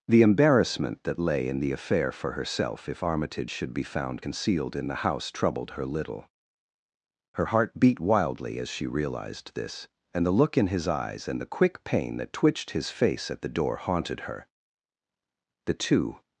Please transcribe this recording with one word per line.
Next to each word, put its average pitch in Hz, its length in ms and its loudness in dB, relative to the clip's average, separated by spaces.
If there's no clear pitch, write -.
The 113 160 8
embarrassment 110 800 4
that - 160 -4
lay 76 280 0
in 67 120 -2
the 69 120 0
affair 69 400 0
for - 220 -6
herself - 560 -4
if - 140 -6
Armitage 76 480 -2
should 65 240 -6
be 67 100 -4
found 65 400 -6
concealed 71 560 -2
in 69 120 -4
the 64 140 -6
house - 280 -2
troubled 62 400 -2
her 67 160 -6
little. 65 420 -6
Her 87 120 0
heart 113 320 2
beat 127 220 6
wildly 67 580 0
as 62 100 -6
she - 180 -6
realized 62 680 -4
this; - 340 -10
and 87 120 0
the 90 60 4
look 127 260 4
in 104 120 4
his 87 200 -2
eyes 57 400 -4
and 64 120 -4
the 62 60 -8
quick - 380 0
pain 62 340 -2
that 60 140 -8
twitched - 380 2
his 78 200 -4
face - 400 0
at 67 120 -8
the 67 60 -6
door 62 280 0
haunted 82 440 -2
her. 50 260 -10
The - 100 0
two 71 440 0